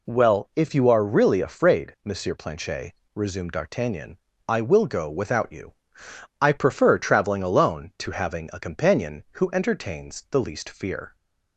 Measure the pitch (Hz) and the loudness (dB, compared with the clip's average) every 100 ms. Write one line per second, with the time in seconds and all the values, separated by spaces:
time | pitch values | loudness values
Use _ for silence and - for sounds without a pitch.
0 | - 120 117 101 - - 156 143 123 113 | -4 4 4 4 0 -2 0 4 6 4
1 | 101 139 233 98 73 - 175 104 71 _ | 4 4 4 2 -2 2 4 4 -2 _
2 | 101 98 - 82 - 78 - 71 76 _ | -10 -6 -6 -6 -10 -10 -8 -8 -10 _
3 | _ - 101 92 87 82 78 - 120 87 | _ -6 -4 -4 -6 -8 -8 -6 -4 -6
4 | 62 98 _ _ - 113 113 202 180 95 | -12 -18 _ _ -4 -2 2 2 2 -4
5 | 78 78 104 117 - 76 - _ _ - | -4 -6 -2 -2 -2 -10 -18 _ _ -20
6 | - - - _ 143 147 139 - 247 101 | -20 -20 -20 _ 2 4 0 4 4 4
7 | - 117 101 101 92 110 143 78 80 _ | 4 2 4 -2 2 2 2 -2 -12 _
8 | - 92 90 85 80 - 92 78 170 170 | -10 -6 -6 -6 -12 -12 -12 -2 2 2
9 | 78 73 _ - 185 185 185 220 - 78 | -2 -10 _ -4 -2 -2 -2 -4 -6 -10
10 | 71 - _ 139 104 - - - 98 - | -12 -18 _ -2 -2 -8 -14 -8 -6 -6
11 | - _ _ _ _ | -10 _ _ _ _